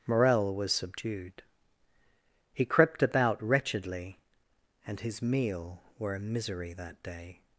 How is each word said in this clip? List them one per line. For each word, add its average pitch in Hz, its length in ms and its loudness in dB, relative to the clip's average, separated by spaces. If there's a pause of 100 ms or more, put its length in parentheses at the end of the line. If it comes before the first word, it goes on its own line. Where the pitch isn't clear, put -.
Morel 113 480 4
was 101 180 0
subdued. 95 680 -6 (1080)
He 127 120 0
crept - 360 4
about 120 420 2
wretchedly, 95 760 -2 (680)
and 104 140 -6
his 113 220 -6
meal 101 600 -2 (160)
were 101 180 -4
a 98 40 -6
misery 101 540 -4
that 87 300 -12
day. 85 380 -12 (160)